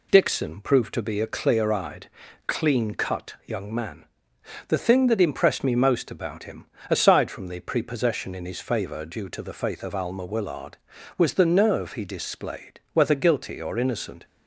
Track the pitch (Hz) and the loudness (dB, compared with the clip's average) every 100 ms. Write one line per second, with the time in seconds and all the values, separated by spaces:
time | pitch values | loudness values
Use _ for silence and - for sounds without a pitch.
0 | _ 190 - - 87 90 - 135 110 - | _ 6 6 -4 -6 -8 2 2 4 -4
1 | 107 104 110 - 147 113 107 104 82 73 | -2 -4 -4 0 2 2 2 0 -4 -12
2 | - - - - - - 156 131 110 117 | -18 -20 -20 -10 -8 0 2 2 0 -4
3 | - 95 - - - 101 104 113 107 76 | -4 -4 -6 -20 -8 -6 -4 -6 -6 -10
4 | - _ _ _ - - - 156 - 254 | -20 _ _ _ -18 -18 -2 0 4 4
5 | 262 208 170 135 165 - 139 120 135 120 | 4 4 2 4 2 2 0 4 4 2
6 | - 80 82 80 - 78 - _ - 165 | -2 -8 -8 -8 -12 -14 -18 _ -2 4
7 | - 170 117 - 92 90 - 127 - 113 | 6 6 2 -4 -8 -8 -4 -4 -4 -2
8 | 120 - - 92 87 87 - 117 85 73 | -2 -2 -8 -6 -6 -8 -2 -2 -2 -6
9 | 80 110 98 - 95 - 117 87 95 95 | -8 -8 -8 -8 -10 -4 -4 -4 -6 -4
10 | 90 95 90 110 98 69 71 - _ - | -4 -6 -4 -4 -4 -6 -10 -16 _ -20
11 | - - 165 - 170 175 220 135 92 - | -18 0 2 4 4 4 4 2 -2 -6
12 | 98 90 - - 95 - - - _ 160 | -6 -8 -8 -8 -8 -8 -14 -20 _ 2
13 | 147 143 170 147 - 69 80 101 131 113 | 2 4 4 2 -2 -6 -4 0 0 -2
14 | - 76 - _ | -8 -14 -20 _